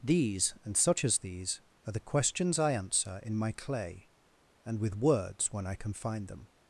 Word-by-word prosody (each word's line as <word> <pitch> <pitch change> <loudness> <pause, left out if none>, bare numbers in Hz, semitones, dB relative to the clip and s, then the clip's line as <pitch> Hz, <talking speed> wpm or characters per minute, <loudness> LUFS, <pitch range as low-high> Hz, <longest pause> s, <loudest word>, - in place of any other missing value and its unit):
These, 120 - +3
and 105 -2 -8
such 175 - +6
as 120 -7 +5
these, 95 0 -5 0.2
are 110 - -7
the 110 - -3
questions 165 - +2
I 155 -1 +3
answer 95 -4 0
in 110 -2 -5
my 110 0 -1
clay, 95 -6 -7 0.5
and 115 -1 -5
with 110 -2 -2
words 115 -5 +2
when 100 -3 -6
I 95 - -5
can 105 +2 -7
find 110 -1 -6
them. - - -16
110 Hz, 190 wpm, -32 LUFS, 95-135 Hz, 0.5 s, such